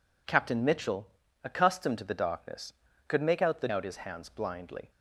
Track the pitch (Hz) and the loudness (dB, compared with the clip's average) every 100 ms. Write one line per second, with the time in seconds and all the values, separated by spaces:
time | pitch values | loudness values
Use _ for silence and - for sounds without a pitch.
0 | _ _ - 156 - 117 127 160 - 98 | _ _ 2 2 2 2 4 2 0 -2
1 | 110 _ _ _ 131 - 185 - 147 113 | -6 _ _ _ -10 4 4 4 -2 -2
2 | 98 95 90 85 - - - _ _ _ | -4 0 0 -2 -8 -12 -14 _ _ _
3 | _ 147 151 170 175 156 123 101 92 - | _ 0 2 2 2 2 0 -2 -2 -8
4 | 98 85 85 - 98 87 87 - - _ | -10 -10 -12 -6 -6 -6 -8 -12 -12 _